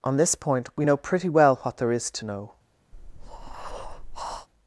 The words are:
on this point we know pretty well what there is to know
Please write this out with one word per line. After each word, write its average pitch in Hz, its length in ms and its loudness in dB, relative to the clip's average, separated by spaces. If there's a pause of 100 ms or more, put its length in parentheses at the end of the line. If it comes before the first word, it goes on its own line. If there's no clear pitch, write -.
on 135 140 0
this 160 160 4
point 127 420 -2
we 147 120 0
know 143 100 6
pretty 180 320 -2
well 147 360 8
what 120 120 -4
there 120 160 0
is 120 200 -2
to - 140 -10
know 104 300 -8 (2250)